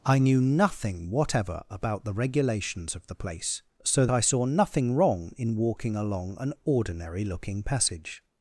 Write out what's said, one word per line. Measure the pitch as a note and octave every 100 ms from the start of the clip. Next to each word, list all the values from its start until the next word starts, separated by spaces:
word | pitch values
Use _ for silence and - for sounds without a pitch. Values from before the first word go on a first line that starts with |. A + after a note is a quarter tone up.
I | - C3+
knew | C3 C3
nothing | C3 D3+ G3+ - G#2+ F2+ E2+
whatever | A#2+ D3+ A#2 F2+ E2 -
about | F#2+ A2+ G#2
the | G#2
regulations | G2 C3 C#3+ C3 G#2+ - - E2
of | F2+
the | -
place, | F2+ G2 E2 - - _ _
so | - C#3+ B2
I | B2
saw | - C3
nothing | B2 D#3+ G3 D#3+ A#2+
wrong | C3 F3+ F#2 E2+ -
in | A#2
walking | A2 A#2 A2 A#2+
along | G#2 G#2 F#2+ F#2 G2
an | C3 -
ordinary | - C3 G2 E2+ E2+ F2
looking | G#2 F2 - G2+
passage. | G#2 C3+ - E2 - - _ _